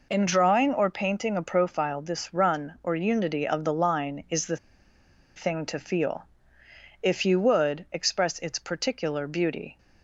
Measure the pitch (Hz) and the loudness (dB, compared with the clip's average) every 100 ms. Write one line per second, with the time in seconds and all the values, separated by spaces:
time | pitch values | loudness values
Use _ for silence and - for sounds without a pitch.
0 | _ 196 196 185 180 214 277 254 202 - | _ 0 4 4 6 6 4 2 0 0
1 | 196 196 226 196 165 180 180 - 147 143 | -4 -2 -2 -2 0 2 2 0 -2 -4
2 | 156 170 - 165 190 156 147 170 175 165 | -6 -8 -4 2 2 2 -4 -8 -4 -2
3 | 196 233 175 151 143 156 156 151 175 160 | 0 0 0 -2 -2 0 0 0 2 0
4 | 143 143 - 165 - 165 _ _ _ _ | -2 -8 -6 -6 -4 -6 _ _ _ _
5 | _ _ _ - 180 160 151 147 - 180 | _ _ _ -6 -4 -4 -6 -8 -2 0
6 | 147 - - _ _ _ - - - - | 0 -4 -12 _ _ _ -20 -20 -20 -2
7 | 185 180 190 185 226 208 147 147 - 170 | -2 2 2 4 4 4 2 -2 -8 -4
8 | - - 175 - 165 - - 175 - - | -4 0 -2 -2 -8 -8 -8 -4 -4 -2
9 | 160 147 143 160 170 - - - _ _ | -4 -4 -4 -2 -2 -2 -12 -18 _ _